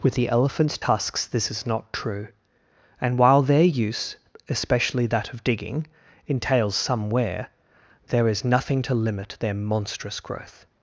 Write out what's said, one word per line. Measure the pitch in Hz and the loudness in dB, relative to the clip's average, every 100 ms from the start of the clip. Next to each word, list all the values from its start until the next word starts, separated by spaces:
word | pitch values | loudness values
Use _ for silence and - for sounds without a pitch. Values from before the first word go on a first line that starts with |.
With | 135 | 2
the | - 117 | 0 0
elephant's | 117 139 - 151 - | 2 2 2 0 0
tusks | - 110 - - - | 0 0 0 -6 -4
this | 120 - | -4 -4
is | 110 120 | -6 -4
not | 110 - | -4 -4
true | - 117 101 107 _ _ _ _ _ _ _ | -8 -6 -6 -10 _ _ _ _ _ _ _
and | 123 123 | -2 4
while | 123 139 | 6 6
their | 135 143 | 6 6
use, | 175 135 107 120 - - _ - - | 4 4 -2 -2 -10 -12 _ -20 -6
especially | 117 - 123 - 127 120 | -6 0 0 0 0 0
that | 113 - | 0 -4
of | 120 | -4
digging, | - 113 90 151 156 _ _ _ - | -2 -2 -2 -6 -6 _ _ _ -4
entails | 131 - 131 104 | -4 2 2 2
some | - - 120 107 | -2 -2 -2 0
wear, | 120 110 90 - _ _ _ _ _ _ | 0 0 -4 -10 _ _ _ _ _ _
there | 120 117 | 2 2
is | 104 | 0
nothing | 123 123 - 135 | 2 0 0 -2
to | 127 | 0
limit | 120 110 101 98 - | 0 0 -4 -10 -6
their | 110 | -4
monstrous | 101 104 107 101 - 101 - | -2 -2 -2 -2 -8 -10 -12
growth. | - - - - _ _ | -10 -12 -12 -20 _ _